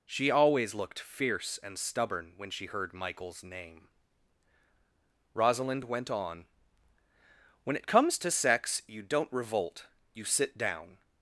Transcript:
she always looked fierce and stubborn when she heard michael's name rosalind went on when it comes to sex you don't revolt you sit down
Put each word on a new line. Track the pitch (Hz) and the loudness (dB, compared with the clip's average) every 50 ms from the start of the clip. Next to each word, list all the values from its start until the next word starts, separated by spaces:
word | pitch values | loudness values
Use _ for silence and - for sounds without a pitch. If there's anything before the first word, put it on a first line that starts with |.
| _ | _
she | - - - 135 143 | -8 -4 0 2 4
always | 127 147 147 147 147 131 117 104 110 | 6 8 8 8 6 4 2 0 -2
looked | 104 98 - - - | -4 -4 -4 -6 -14
fierce | - - - - 139 127 104 92 - - - - | -14 -14 -4 -2 0 0 0 -2 -4 -8 -10 -10
and | - 101 98 | -10 -10 -8
stubborn | - - - - 123 117 110 98 87 85 85 87 | -6 -6 -4 0 -2 0 0 -2 -6 -6 -8 -12
when | 95 101 98 | -12 -10 -10
she | - - 98 | -8 -8 -8
heard | 90 - 101 95 87 90 | -6 -4 -6 -6 -6 -6
michael's | 90 92 90 87 - 92 90 87 - - | -6 -6 -6 -6 -8 -10 -10 -10 -12 -14
name | 92 92 90 87 82 82 80 - _ _ _ _ _ _ _ _ _ _ _ _ _ _ _ _ _ _ _ _ _ _ _ _ _ _ _ _ _ _ | -12 -12 -12 -12 -14 -18 -20 -20 _ _ _ _ _ _ _ _ _ _ _ _ _ _ _ _ _ _ _ _ _ _ _ _ _ _ _ _ _ _
rosalind | 110 110 120 120 120 131 131 131 135 127 | 4 4 4 4 4 0 -2 -2 -4 -4
went | 117 120 120 123 123 | -4 -4 -4 -2 -4
on | 123 104 95 85 82 85 85 _ _ _ _ _ _ _ _ _ _ _ _ _ _ _ _ - - - - - _ _ _ | -4 -4 -4 -4 -8 -10 -14 _ _ _ _ _ _ _ _ _ _ _ _ _ _ _ _ -20 -20 -20 -20 -20 _ _ _
when | 131 143 | -2 -2
it | - - | -2 -2
comes | - - 226 285 339 - - | 6 6 6 6 6 0 0
to | - 175 | -2 0
sex | - - - 131 117 120 - - - - - | 0 2 4 4 4 4 2 -4 -6 -6 -6
you | - 110 107 | -8 -12 -12
don't | 101 95 147 147 - - | -4 0 0 0 0 0
revolt | 123 123 120 107 110 104 90 82 _ - - - _ _ _ _ _ | -2 -4 -2 2 2 0 0 0 _ -14 -20 -20 _ _ _ _ _
you | 113 107 | -8 -2
sit | - - - 139 - _ | 0 2 2 2 0 _
down | 107 120 101 85 80 82 85 87 - _ _ _ _ | -2 -2 -2 -2 -4 -10 -14 -20 -20 _ _ _ _